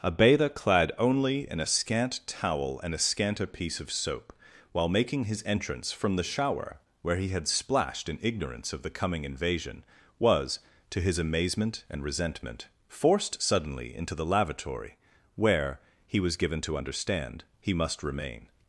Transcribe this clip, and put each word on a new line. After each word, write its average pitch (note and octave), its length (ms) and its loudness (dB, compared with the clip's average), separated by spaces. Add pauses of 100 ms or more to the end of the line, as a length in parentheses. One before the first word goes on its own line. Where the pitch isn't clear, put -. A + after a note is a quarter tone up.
A F#2 80 2
bather C#3 380 8
clad F2 480 4
only C3+ 520 2
in E2+ 100 -4
a D#2 80 -2
scant A#2+ 580 0
towel C#2 580 -2
and E2 120 -4
a D#2 100 0
scanter G#2 400 0
piece - 340 -6
of D2 120 -10
soap, - 420 -6 (380)
while E2+ 180 2
making B2 360 2
his G#2 200 -4
entrance G2+ 460 -2
from G2 240 0
the F2+ 80 0
shower - 560 -2 (240)
where F2 140 2
he F#2+ 100 0
had F#2 200 -2
splashed - 640 -2
in D#2 140 -6
ignorance E2 500 -4
of - 80 -8
the - 80 -6
coming F2 360 -4
invasion, D2+ 580 -4 (340)
was, D#2+ 400 4 (320)
to G2 120 -2
his F2 180 2
amazement F2 720 0
and C#2+ 140 -6
resentment, C#2+ 640 -4 (200)
forced - 560 2
suddenly C#2 520 -2
into E2+ 200 -6
the D#2 100 -4
lavatory, D2+ 720 -2 (380)
where, D#2+ 440 2 (280)
he A2 120 0
was F2 160 2
given D#2+ 260 0
to D#2 160 -2
understand, C#2+ 680 -4 (160)
he G2+ 140 0
must E2 280 0
remain. C#2 480 -6 (200)